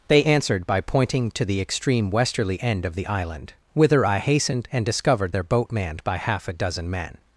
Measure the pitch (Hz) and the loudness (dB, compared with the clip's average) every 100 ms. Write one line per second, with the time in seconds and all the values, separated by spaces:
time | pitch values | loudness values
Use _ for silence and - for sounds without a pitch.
0 | - 147 151 147 - 98 87 95 - 139 | 6 4 6 2 2 -2 0 -2 0 0
1 | 127 135 113 - 120 98 95 - - 120 | 2 0 -2 -2 -2 -2 -2 -2 0 0
2 | 98 107 127 - 95 95 123 101 87 85 | 2 0 0 0 -2 -2 -2 -2 -4 -6
3 | 92 101 85 78 85 - _ 151 156 143 | -4 -4 -4 -8 -14 -20 _ 2 4 6
4 | 101 101 - 143 - 127 - 127 110 - | 4 2 0 0 0 -4 -4 -2 -2 0
5 | 151 120 95 98 90 120 120 110 90 82 | 2 2 0 -2 0 -2 0 -4 -4 -4
6 | - 90 - 104 - 85 95 85 85 92 | -4 -4 -2 -4 -6 -4 -4 -4 -6 -6
7 | 82 - _ | -8 -14 _